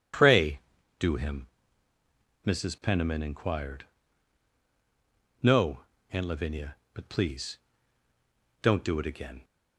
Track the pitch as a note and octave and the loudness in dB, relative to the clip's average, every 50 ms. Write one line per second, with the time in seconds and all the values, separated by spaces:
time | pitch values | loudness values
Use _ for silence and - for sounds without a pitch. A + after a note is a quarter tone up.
0 | _ _ - - D3 C#3 B2+ F#2+ D#2+ D2+ D2 - _ _ _ _ _ _ _ _ | _ _ 4 6 8 8 8 6 4 2 -4 -8 _ _ _ _ _ _ _ _
1 | - F2 D2 B1 C#2 C#2+ C#2+ C2+ C2 - _ _ _ _ _ _ _ _ _ _ | 0 0 0 0 -2 -4 -6 -8 -10 -16 _ _ _ _ _ _ _ _ _ _
2 | _ _ _ _ _ _ _ _ _ G#2 F#2 - - F#2 E2 _ - A2 G2+ F2 | _ _ _ _ _ _ _ _ _ -2 -2 -2 -4 -8 -8 _ -2 0 0 0
3 | E2 E2 D#2+ D#2 D#2 D2+ D2 - - F#2 E2 D2+ C#2+ C#2 C#2 C#2 - _ _ _ | 0 0 -2 -4 -4 -6 -8 -6 -6 -6 -4 -4 -6 -10 -12 -16 -18 _ _ _
4 | _ _ _ _ _ _ _ _ _ _ _ _ _ _ _ _ _ _ _ _ | _ _ _ _ _ _ _ _ _ _ _ _ _ _ _ _ _ _ _ _
5 | _ _ _ _ _ _ _ _ - A#2+ C3 B2+ F#2 D2+ C2 - - _ _ _ | _ _ _ _ _ _ _ _ 4 6 6 6 4 0 -4 -10 -16 _ _ _
6 | _ _ - F#2 F#2 F2 E2 D2+ E2+ D#2+ D#2 D2+ D2 D2+ - _ _ _ _ - | _ _ -6 -6 -4 -4 -4 -4 -4 -6 -6 -6 -8 -10 -12 _ _ _ _ -16
7 | - _ - - G2 D2+ C2+ C2 - - - _ _ _ _ _ _ _ _ _ | -16 _ -2 -2 -2 -2 -2 -8 -12 -14 -14 _ _ _ _ _ _ _ _ _
8 | _ _ _ _ _ _ _ _ _ _ _ _ - A2+ G#2 F2 - F#2 E2 D2+ | _ _ _ _ _ _ _ _ _ _ _ _ 2 2 2 2 0 -2 -4 -2
9 | D2+ D#2 - - D#2 C2+ B1+ C2 - _ _ _ _ _ _ | -4 -6 -8 -10 -14 -14 -14 -18 -20 _ _ _ _ _ _